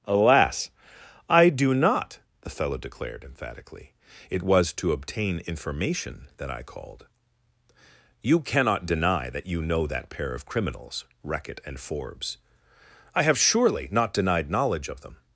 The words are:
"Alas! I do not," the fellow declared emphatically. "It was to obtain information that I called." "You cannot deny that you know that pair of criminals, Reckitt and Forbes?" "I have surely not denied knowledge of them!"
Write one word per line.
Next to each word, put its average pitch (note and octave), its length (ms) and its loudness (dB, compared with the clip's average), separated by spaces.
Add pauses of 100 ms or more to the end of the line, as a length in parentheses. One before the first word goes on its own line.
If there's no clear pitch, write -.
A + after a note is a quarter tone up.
"Alas! G#2 640 4 (580)
I E3+ 200 8
do C3+ 240 2
not," E3+ 460 0 (220)
the - 80 -10
fellow C#2 280 -4
declared A#1 460 -10
emphatically. - 720 -16 (360)
"It F#2 120 -2
was F#2 320 4
to F2 180 -2
obtain E2+ 480 -2
information D#2+ 1000 -6
that C2+ 140 -8
I A#1 120 -10
called." - 440 -16 (1120)
"You D#3 180 4
cannot A#2+ 460 0
deny E2 440 0
that C#2+ 180 -8
you F2 140 -2
know D#2+ 260 0
that C2 220 -6
pair C2+ 240 -6
of B1 120 -10
criminals, B1 600 -6 (180)
Reckitt D2+ 420 -8
and C2+ 140 -10
Forbes?" - 580 -8 (800)
"I F3+ 80 2
have C#3+ 140 4
surely D3 540 2
not A2 220 2
denied F2 360 2
knowledge F#2+ 400 0
of - 120 -12
them!" - 160 -18 (180)